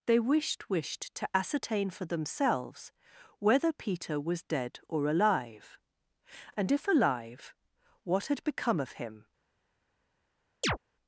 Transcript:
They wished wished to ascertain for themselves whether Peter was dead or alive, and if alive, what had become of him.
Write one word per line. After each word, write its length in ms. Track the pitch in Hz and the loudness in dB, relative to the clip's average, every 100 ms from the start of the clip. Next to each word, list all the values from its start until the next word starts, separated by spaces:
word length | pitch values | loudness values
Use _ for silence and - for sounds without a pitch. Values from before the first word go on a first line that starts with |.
| - | 4
They 120 | 233 | 2
wished 500 | 233 311 - - - | 4 2 2 -8 -2
wished 440 | 180 - - - | -2 -2 -10 -10
to 140 | - - | -8 -2
ascertain 580 | 190 185 285 - 214 202 | -2 0 -4 -2 -2 -2
for 140 | - | -4
themselves 880 | 170 165 151 - 269 139 123 - - _ _ - - _ | -4 -4 -4 0 2 2 -2 -14 -20 _ _ -20 -20 _
whether 320 | 208 262 330 | 4 4 2
Peter 480 | - - 175 - 147 | 0 -4 -4 -2 -2
was 240 | 151 175 | -2 -4
dead 360 | _ 143 123 - - | _ -2 -2 -8 -4
or 180 | 156 | 0
alive, 760 | 147 160 214 165 120 110 - - _ _ _ _ _ - - - | 2 4 4 2 -2 -14 -20 -20 _ _ _ _ _ -20 -10 -4
and 140 | 185 | 0
if 160 | 285 - | 0 4
alive, 680 | 320 165 123 117 123 - _ _ _ _ _ | 4 4 2 -6 -14 -18 _ _ _ _ _
what 240 | 185 190 - | -2 -2 0
had 160 | 285 | -2
become 360 | - - - 180 | -2 -2 0 0
of 140 | 131 | 0
him. 340 | - 117 110 _ _ _ _ _ _ _ _ _ _ _ _ _ _ 1077 - _ _ | -6 -10 -10 _ _ _ _ _ _ _ _ _ _ _ _ _ _ -4 -4 _ _